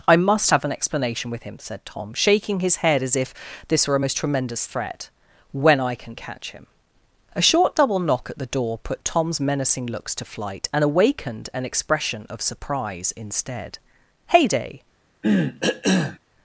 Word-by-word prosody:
I 165 Hz, 0 st, +9 dB
must 205 Hz, +4 st, +4 dB
have 145 Hz, -2 st, +5 dB
an 145 Hz, -, -2 dB
explanation 120 Hz, -5 st, -2 dB
with 120 Hz, 0 st, -8 dB
him,' -, -, -13 dB
said -, -, -11 dB
Tom, 105 Hz, +1 st, -11 dB
shaking 205 Hz, -, +2 dB
his 185 Hz, -1 st, +3 dB
head 150 Hz, -6 st, +2 dB
as 130 Hz, +1 st, +1 dB
if 130 Hz, -1 st, -2 dB, 0.3 s
this 160 Hz, -2 st, +3 dB
were 140 Hz, -, +2 dB
a 140 Hz, 0 st, +1 dB
most 135 Hz, 0 st, 0 dB
tremendous 130 Hz, -6 st, -2 dB
threat, -, -, -7 dB, 0.4 s
'when 145 Hz, 0 st, +5 dB
I 125 Hz, -1 st, -2 dB
can 115 Hz, 0 st, -15 dB
catch -, -, -11 dB
him!' -, -, -20 dB, 0.7 s
A -, -, -2 dB
short 340 Hz, +2 st, +6 dB
double 265 Hz, -11 st, +3 dB
knock 150 Hz, -8 st, -1 dB
at -, -, -10 dB
the 135 Hz, -, -7 dB
door 120 Hz, -3 st, -3 dB
put -, -, -8 dB
Tom's 165 Hz, -2 st, 0 dB
menacing 135 Hz, -2 st, 0 dB
looks 115 Hz, -2 st, -6 dB
to -, -, -6 dB
flight, 100 Hz, -3 st, -7 dB
and 150 Hz, 0 st, +2 dB
awakened 150 Hz, -, +1 dB
an 130 Hz, 0 st, -4 dB
expression 125 Hz, -4 st, -1 dB
of 115 Hz, 0 st, -9 dB
surprise 105 Hz, -11 st, -3 dB
instead. 105 Hz, -3 st, -6 dB, 0.5 s
'Heyday! -, -, +3 dB
135 Hz, 170 wpm, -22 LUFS, 120-160 Hz, 0.7 s, I